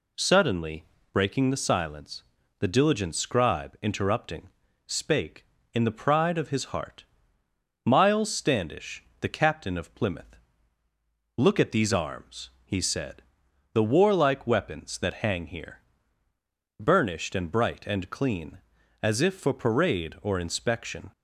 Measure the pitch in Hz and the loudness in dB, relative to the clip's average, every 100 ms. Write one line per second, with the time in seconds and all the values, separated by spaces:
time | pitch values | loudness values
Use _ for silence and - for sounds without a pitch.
0 | _ - - 185 160 90 80 80 _ _ | _ -6 4 4 4 0 -4 -10 _ _
1 | _ 98 98 - 131 135 - 101 80 73 | _ 0 0 2 0 0 0 0 0 -8
2 | - - _ _ _ _ 98 113 151 113 | -14 -18 _ _ _ _ 0 4 4 2
3 | 92 - - 123 123 82 71 - 107 - | -2 -4 -2 2 2 0 -6 -4 -4 0
4 | 98 117 - 80 - _ _ _ - - | 0 0 -4 -14 -14 _ _ _ -8 -8
5 | - 147 78 - _ _ _ 117 113 110 | -2 -2 -2 -12 _ _ _ 0 0 0
6 | - 151 170 165 139 135 - 80 - - | 0 2 2 -2 -4 -6 -4 -8 -8 -14
7 | - _ _ _ _ _ _ _ - 135 | -20 _ _ _ _ _ _ _ 4 6
8 | 196 214 208 - - 120 80 76 - - | 6 2 -2 -2 0 0 -2 -10 -14 -16
9 | _ _ - - 156 156 98 87 82 _ | _ _ -6 0 0 0 -4 -4 -6 _
10 | 107 82 - - _ _ _ _ _ _ | -4 -4 -14 -20 _ _ _ _ _ _
11 | _ _ _ - 151 208 123 113 107 98 | _ _ _ 2 2 4 2 2 2 2
12 | 76 62 - - - _ _ 98 - 87 | -2 -8 -14 -18 -18 _ _ -4 -2 -4
13 | 69 - _ _ _ _ _ 117 110 147 | -8 -14 _ _ _ _ _ 0 4 4
14 | 208 190 139 135 - 110 - 73 - - | 4 4 2 0 0 0 0 -14 -12 -4
15 | 90 - 110 90 80 85 - - _ _ | -4 -2 -2 -2 -6 -12 -14 -20 _ _
16 | _ _ _ _ _ _ _ _ 113 185 | _ _ _ _ _ _ _ _ 2 4
17 | 117 80 - 95 85 113 110 71 - 101 | 2 -4 -4 -4 0 0 0 -2 -6 -6
18 | 87 - 139 92 78 - _ _ _ _ | -6 -4 -2 -2 -8 -16 _ _ _ _
19 | 110 110 180 190 143 135 120 117 180 98 | -2 2 0 0 -2 0 0 2 2 0
20 | 80 - 104 92 85 - - 117 - 85 | -4 -6 -4 -2 -2 -4 -2 -4 -6 -12
21 | 90 _ | -14 _